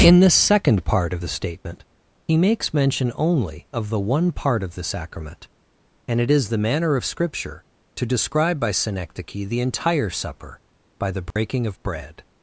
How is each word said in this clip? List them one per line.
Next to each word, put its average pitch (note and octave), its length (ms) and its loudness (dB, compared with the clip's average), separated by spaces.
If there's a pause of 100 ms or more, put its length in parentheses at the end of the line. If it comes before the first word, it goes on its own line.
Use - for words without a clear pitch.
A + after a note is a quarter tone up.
In F3 160 10
the F#3 120 8
second D3 520 2
part F2 300 0
of F2 120 -6
the F2 80 -6
statement, - 580 -8 (420)
he D#3+ 80 4
makes G3 380 2
mention C3+ 420 2
only C#3 560 0
of A2 160 -4
the G#2+ 100 0
one C#3+ 320 0
part A#2+ 320 0
of F2+ 120 -6
the F2+ 80 -8
Sacrament, - 680 -8 (580)
and A#2+ 140 0
it A#2+ 100 0
is C3 200 2
the A2+ 80 0
manner C#3+ 380 0
of B2 120 -2
Scripture - 580 -6 (340)
to - 60 -2
describe D3+ 540 0
by A2+ 140 -2
Synecdoche G2 760 -6
the A#2 120 -2
entire B2+ 500 0
Supper D2 500 -10 (380)
by G2 140 -2
the F#2 100 -4
breaking A2 460 -2
of G2+ 160 -6
bread. E2 400 -8 (180)